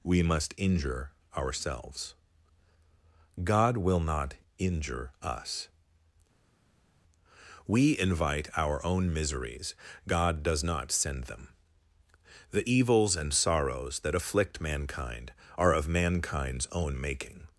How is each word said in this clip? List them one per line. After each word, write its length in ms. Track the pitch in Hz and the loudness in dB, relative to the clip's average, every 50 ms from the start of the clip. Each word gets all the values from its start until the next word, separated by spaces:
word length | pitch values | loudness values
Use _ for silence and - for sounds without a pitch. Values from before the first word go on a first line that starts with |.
| _ | _
We 200 | 87 90 90 85 | 4 4 4 6
must 300 | 82 82 78 - - - | 4 2 2 0 -4 -4
injure 540 | - 98 95 92 85 73 67 62 62 67 69 _ _ _ _ - | -2 2 2 2 2 0 -2 -4 -4 -6 -10 _ _ _ _ -6
Ourselves. 760 | 76 67 65 65 - - 76 65 57 - - - - - - - _ _ _ _ _ _ _ _ _ _ _ _ _ _ _ _ _ _ - _ - - _ _ - 90 | -4 -4 -4 -4 -4 -6 -6 -6 -6 -8 -12 -12 -12 -12 -12 -14 _ _ _ _ _ _ _ _ _ _ _ _ _ _ _ _ _ _ -20 _ -20 -20 _ _ -4 0
God 340 | 90 107 107 113 120 120 | 2 4 4 4 4 2
will 220 | 113 87 92 92 87 | 2 2 4 4 4
not 360 | 80 78 78 76 69 69 - - _ _ _ | 2 2 0 0 -2 -4 -8 -14 _ _ _
injure 560 | - 90 92 90 80 69 67 60 62 64 67 - _ | -4 -2 -2 0 -2 -4 -4 -6 -8 -10 -12 -14 _
us. 480 | - 76 58 57 - - - - - - _ _ _ _ _ _ _ _ _ _ _ _ _ _ _ _ _ _ _ _ _ _ _ _ _ _ _ _ _ _ _ _ - - - - - - - | -8 -8 -8 -8 -8 -10 -10 -10 -10 -12 _ _ _ _ _ _ _ _ _ _ _ _ _ _ _ _ _ _ _ _ _ _ _ _ _ _ _ _ _ _ _ _ -20 -20 -20 -20 -20 -14 -2
We 320 | - 101 123 139 151 147 95 | 2 4 6 6 6 4 4
invite 520 | 95 95 92 80 82 71 73 76 73 - - 80 | 2 2 2 2 2 0 0 -2 -4 -4 -2 -2
our 260 | 78 73 73 73 - | 0 0 -2 -2 0
own 280 | 85 92 92 92 90 80 | 0 0 2 2 0 0
miseries. 600 | 78 76 71 71 64 62 57 58 64 - - - - - - - - _ | 0 -2 -2 -4 -6 -8 -8 -10 -10 -12 -12 -12 -14 -20 -20 -20 -16 _
God 380 | 95 92 85 87 87 80 76 76 | -2 0 2 2 2 0 0 0
does 180 | 82 80 73 | 0 0 0
not 300 | 80 85 82 71 60 - | 0 -2 -2 -4 -4 -4
send 320 | - - - 73 69 65 62 | -2 -2 -2 -2 -4 -6 -8
them. 240 | - 53 55 62 - - _ _ _ _ _ _ _ _ _ _ _ _ _ _ - - - - _ | -10 -12 -14 -16 -20 -20 _ _ _ _ _ _ _ _ _ _ _ _ _ _ -20 -20 -20 -18 _
The 200 | - 104 - | -2 -2 0
evils 480 | - 127 127 123 120 120 110 107 101 - | 4 4 4 6 6 6 6 6 4 2
and 160 | 78 76 73 | -2 -2 0
sorrows 680 | 71 - - - 82 78 71 65 62 64 65 67 - - | 0 0 2 2 2 2 2 0 -2 -4 -8 -8 -8 -4
that 160 | - 78 82 | -2 0 -2
afflict 440 | 87 - - - 101 98 - - - | 0 -2 0 2 2 2 2 -2 -8
mankind 720 | 82 78 73 73 73 69 - - 67 60 57 58 60 - - - - - - | -4 -4 -4 -4 -4 -6 -6 -8 -8 -8 -8 -10 -12 -16 -18 -20 -20 -16 -2
are 160 | - 87 90 76 | 4 4 4 4
of 140 | 80 73 | 4 2
mankind's 800 | 82 82 87 87 87 90 87 78 - - 73 69 65 64 65 - - | 2 2 2 4 4 2 0 -2 -2 -4 -4 -2 -4 -4 -6 -6 -4
own 280 | - 87 82 73 69 64 | -2 -2 -2 -2 -4 -4
making. 480 | 67 73 67 67 - - - - - - _ | -4 -6 -6 -6 -10 -14 -14 -18 -20 -20 _